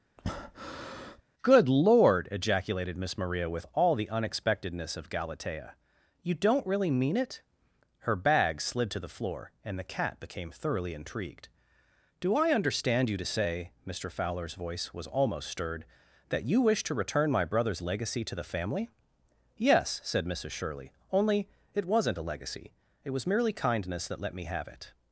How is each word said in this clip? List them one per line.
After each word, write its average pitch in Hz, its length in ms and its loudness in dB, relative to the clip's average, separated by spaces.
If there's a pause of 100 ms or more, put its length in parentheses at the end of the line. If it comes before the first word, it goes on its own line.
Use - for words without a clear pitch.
(1400)
"Good 240 260 8
Lord!" 143 640 8
ejaculated 95 680 0
Miss 95 200 -4
Maria 87 320 0
with 82 240 -4
all 165 220 4
the 107 140 -2
unexpectedness 98 880 -2
of 80 120 -10
Galatea. 80 680 -6 (480)
"You 170 120 -2
don't 220 320 2
really 190 240 0
mean 135 260 2
it?" - 260 -4 (580)
Her 107 160 0
bag 92 440 2
slid 120 300 -2
to 98 100 -4
the 87 80 -10
floor 82 440 -6 (120)
and 98 140 -4
the 92 60 -6
cat - 340 -4
became 85 320 -8
thoroughly 92 420 -2
intrigued. 80 560 -8 (720)
"Do 190 160 0
I 311 180 4
understand 131 560 2
you 101 80 0
to 87 80 -4
say" 87 460 -2 (140)
Mister 92 260 -8
Fowler's 87 440 -4
voice 87 380 -6
was 87 140 -8
almost 110 420 -2
stirred 82 360 -6 (460)
"that 80 160 -2
you 202 140 2
wish 220 240 2
to 156 100 -4
return 147 360 0
my 98 140 2
brother's 104 380 0
legacy 107 420 -4
to - 100 -8
the 85 80 -6
family?" 123 460 -4 (680)
"Yes," 220 460 2
said 87 240 -2
Missus 85 260 -6
Shirley, 73 400 -8 (200)
"only, 208 360 2 (260)
it 196 100 -2
wasn't 170 340 2
a 87 60 -4
legacy. 76 500 -8 (320)
It 143 60 -4
was 131 160 -2
merely 214 260 2
kindness 92 560 -2
that - 140 -6
let 92 140 -4
me 90 100 -6
have 80 240 -4
it. - 240 -18 (180)